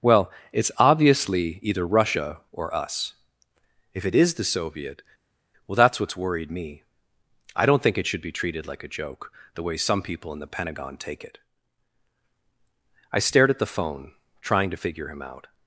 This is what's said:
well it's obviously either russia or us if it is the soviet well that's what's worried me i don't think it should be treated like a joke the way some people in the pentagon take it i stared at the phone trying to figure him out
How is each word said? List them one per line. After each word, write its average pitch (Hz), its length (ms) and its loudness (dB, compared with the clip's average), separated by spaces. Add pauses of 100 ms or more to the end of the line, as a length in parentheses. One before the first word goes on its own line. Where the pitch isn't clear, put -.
well 113 300 6 (200)
it's - 260 -2
obviously 123 840 4
either 95 240 -2
russia 85 540 0 (120)
or 82 220 -6
us - 400 -6 (800)
if 95 100 -8
it 98 120 -2
is 165 180 6
the - 100 -6
soviet 73 600 -6 (640)
well 95 80 -6
that's 120 240 6
what's - 180 -4
worried 85 340 -4
me 80 320 -10 (720)
i - 100 2
don't 139 180 4
think 113 140 2
it 92 100 -4
should 87 140 -6
be 82 100 -8
treated 80 360 -6
like 69 160 -12
a 73 100 -14
joke - 400 -12 (220)
the 85 80 -8
way 85 120 -4
some 98 260 0
people 82 300 -10
in 76 80 -10
the 73 80 -12
pentagon 71 500 -10
take - 280 -10
it - 140 -20 (1700)
i - 80 0
stared 135 320 4
at 135 80 -2
the - 160 -4
phone 71 380 -6 (280)
trying 98 300 0
to 87 60 -6
figure 82 340 -8
him 71 140 -12
out 67 240 -16 (180)